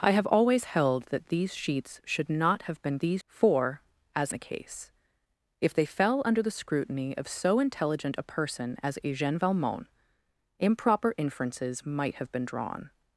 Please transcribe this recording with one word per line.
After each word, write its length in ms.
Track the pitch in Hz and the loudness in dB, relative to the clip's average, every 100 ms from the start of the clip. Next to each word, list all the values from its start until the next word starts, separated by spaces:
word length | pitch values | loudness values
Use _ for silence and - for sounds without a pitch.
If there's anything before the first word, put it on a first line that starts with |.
I 80 | 202 | 6
have 140 | 202 | 4
always 380 | 196 208 233 247 | 4 4 6 2
held 420 | - 170 139 127 | 2 2 2 2
that 220 | - 139 - | -2 -6 -2
these 260 | 170 185 | -2 -2
sheets 480 | - - 135 - - | -4 -4 -4 -6 -16
should 220 | - - 151 | -8 -4 -2
not 360 | 156 165 208 | 2 2 2
have 180 | - 160 | -4 -6
been 160 | 143 139 | -4 -2
these, 260 | 170 185 | 0 -2
for, 560 | - - 220 143 127 147 _ _ _ 156 | -6 4 4 6 2 -2 _ _ _ -2
as 160 | 143 | -2
the 80 | 123 | -4
case, 540 | - - - - - _ _ _ _ _ _ _ | -8 -10 -10 -16 -18 _ _ _ _ _ _ _
if 140 | 160 | 0
they 100 | - | 2
fell 380 | 151 - 202 269 | 0 2 2 2
under 200 | 233 226 | 2 0
the 80 | 220 | 0
scrutiny 680 | - - 147 - 135 135 139 | -6 -2 -2 -2 -4 -4 -6
of 100 | 139 | -8
so 320 | - 180 226 | -2 2 2
intelligent 560 | 277 - 151 156 143 - | 2 0 -2 0 -2 -6
a 40 | |
person 540 | - - 151 - 123 - | -6 -4 -4 -4 -6 -4
as 160 | 143 135 | -6 -4
Eugène 360 | 147 135 143 165 | -6 -2 -2 0
Valmont, 480 | 185 190 127 98 - _ _ _ _ _ _ _ | 2 2 0 -4 -10 _ _ _ _ _ _ _
improper 560 | 196 220 240 214 233 - | 0 2 4 4 2 0
inferences 680 | 147 - 127 - 127 127 147 | -2 -2 -6 -2 -6 -4 -6
might 280 | 147 143 - | -2 -2 -4
have 160 | 127 | -6
been 140 | 127 123 | -4 -4
drawn. 460 | 120 113 - - _ _ | -4 -6 -8 -12 _ _